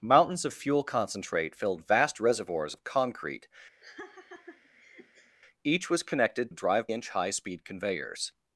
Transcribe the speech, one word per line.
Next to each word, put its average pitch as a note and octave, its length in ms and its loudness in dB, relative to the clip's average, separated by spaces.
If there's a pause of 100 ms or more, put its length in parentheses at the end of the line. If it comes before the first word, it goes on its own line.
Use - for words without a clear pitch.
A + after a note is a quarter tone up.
Mountains E3 420 6
of C3 80 -2
fuel C#3+ 300 0
concentrate F#2+ 680 -2
filled F#2+ 340 -4
vast B2+ 320 4
reservoirs F#2 540 0
of - 140 -18
concrete. A#2+ 640 -4 (2250)
Each E3+ 260 0
was E3+ 140 0
connected B2 480 0
a - 40 -16
drive G2 380 0
inch A#2 200 -6
high F#2 200 0
speed F#2 360 -8
conveyors. F2+ 680 -6 (220)